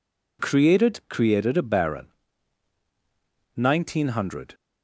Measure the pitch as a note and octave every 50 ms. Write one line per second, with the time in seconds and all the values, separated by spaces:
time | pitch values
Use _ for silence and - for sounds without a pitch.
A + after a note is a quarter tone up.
0 | _ _ _ _ _ _ _ _ - - - C#3 C#3+ D#3+ F3+ G3+ A3+ A#3+ - -
1 | _ _ - - A#2+ A2 G#2+ G2+ G2+ A#2 C3+ F3+ C#3+ A2+ G#2+ F#2+ E2+ D#2+ D2+ C2
2 | B1+ _ _ _ _ _ _ _ _ _ _ _ _ _ _ _ _ _ _ _
3 | _ _ _ _ _ _ _ _ _ _ _ A#2 A#2+ B2+ D3 E3+ E3+ - - D#3+
4 | D3 C#3 A2 A2+ G2+ F2+ D#2 C#2 C2 - - _ _ _ _ _